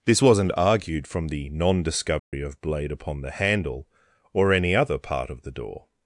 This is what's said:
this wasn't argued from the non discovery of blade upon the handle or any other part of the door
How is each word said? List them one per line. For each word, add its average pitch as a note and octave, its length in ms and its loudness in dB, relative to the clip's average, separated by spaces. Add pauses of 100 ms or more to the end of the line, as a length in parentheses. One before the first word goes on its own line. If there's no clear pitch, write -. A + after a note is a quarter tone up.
this A#2 160 4
wasn't G2+ 360 6
argued F2 480 0
from E2 220 -4
the C#2+ 220 -6
non F2 340 2
discovery D#2 580 -4
of C#2+ 200 -10
blade D2 300 -4
upon D2 300 -8
the C2+ 100 -8
handle G2 560 -2 (460)
or G2 180 4
any F2+ 240 4
other G#2 220 2
part C2 320 -4
of B1+ 140 -12
the C#2 80 -10
door A1+ 340 -12 (200)